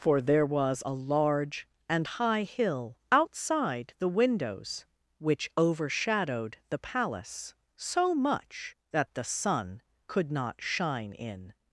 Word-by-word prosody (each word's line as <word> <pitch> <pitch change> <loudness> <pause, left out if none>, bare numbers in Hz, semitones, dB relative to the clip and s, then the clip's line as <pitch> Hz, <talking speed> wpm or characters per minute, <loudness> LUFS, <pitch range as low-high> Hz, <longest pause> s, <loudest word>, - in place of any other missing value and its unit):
For 150 -3 +5
there 145 +3 +5
was 135 -3 +1
a 135 - -3
large 145 +2 +1 0.2
and 165 0 +2
high 225 +2 +1
hill 155 - -2
outside 270 - +2
the 185 - +1
windows 220 - +1 0.3
which 155 -3 0
overshadowed 160 - +1
the 150 - -3
palace 250 -1 -4 0.2
so 360 0 +2
much 280 -3 -1 0.2
that - - 0
the - - -4
sun 95 +6 -1 0.3
could 180 -8 -1
not 130 -6 -3
shine 135 - -1
in. 100 -3 -11
150 Hz, 125 wpm, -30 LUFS, 130-210 Hz, 0.3 s, For